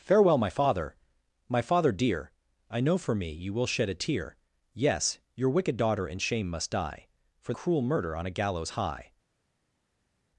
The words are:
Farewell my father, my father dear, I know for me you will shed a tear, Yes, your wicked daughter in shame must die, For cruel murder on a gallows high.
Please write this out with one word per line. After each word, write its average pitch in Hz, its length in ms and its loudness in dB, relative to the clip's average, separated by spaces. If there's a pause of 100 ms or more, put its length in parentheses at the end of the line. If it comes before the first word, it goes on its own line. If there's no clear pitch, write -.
Farewell 185 380 6
my 104 100 2
father, 101 460 0 (520)
my 123 140 0
father 165 300 4
dear, 92 400 -2 (400)
I 117 100 -2
know 160 160 2
for 147 160 -2
me 90 180 -2
you 90 220 -8
will 120 140 -2
shed 117 200 0
a 95 60 -2
tear, 90 420 -4 (380)
Yes, 107 460 -2 (160)
your 131 160 0
wicked 151 260 0
daughter 101 300 2
in 73 100 -6
shame 110 320 -2
must 82 220 -6
die, 87 360 -4 (320)
For - 140 -8
cruel 156 300 0
murder 107 340 -2
on 85 100 -6
a 95 40 -4
gallows 92 420 -2
high. 87 420 -6 (1300)